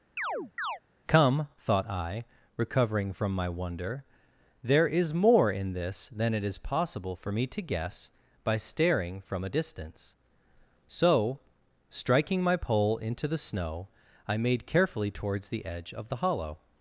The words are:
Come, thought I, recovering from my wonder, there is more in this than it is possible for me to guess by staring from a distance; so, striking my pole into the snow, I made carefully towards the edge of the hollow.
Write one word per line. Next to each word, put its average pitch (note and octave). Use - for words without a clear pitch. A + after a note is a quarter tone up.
Come, D3
thought G2
I, F#2
recovering G#2+
from G2
my F2+
wonder, F2
there C#3+
is D#3+
more F3+
in G2
this F2+
than A2+
it G#2
is G2+
possible G#2+
for -
me A2+
to F#3+
guess F#2
by A2
staring G#2
from F#2+
a G2
distance; -
so, C#3
striking D#3
my F3+
pole G#2+
into A#2
the D3+
snow, F2
I G#2+
made A#2+
carefully A2+
towards G2+
the A2+
edge E2+
of A2+
the A#2+
hollow. G#2+